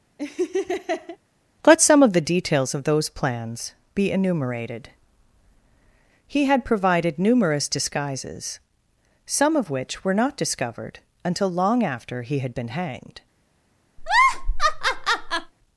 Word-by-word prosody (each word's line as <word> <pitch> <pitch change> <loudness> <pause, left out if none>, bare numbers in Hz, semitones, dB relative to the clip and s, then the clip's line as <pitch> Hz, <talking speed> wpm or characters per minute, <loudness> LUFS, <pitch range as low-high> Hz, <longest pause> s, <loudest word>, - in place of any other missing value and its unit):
Let 320 +2 +11
some 310 -3 +8
of 260 -7 +7
the 175 - +3
details 155 -5 0
of 145 -3 -6
those 155 0 +1
plans 115 -4 -6 0.2
be 200 -2 0
enumerated. 125 - -3 1.4
He 285 0 0
had 275 -3 +2
provided 180 -6 +1
numerous 180 - +2
disguises, 140 -2 -5 0.7
some 295 +3 +2
of 270 - -1
which 130 -1 -6
were 190 0 0
not 255 +6 0
discovered 120 -9 -5 0.2
until 180 +3 -1
long 195 +7 +1
after 125 - -6
he 140 +4 -4
had 130 -2 -7
been 120 -3 -7
hanged. 180 +7 -9
170 Hz, 105 wpm, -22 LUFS, 130-200 Hz, 1.4 s, Let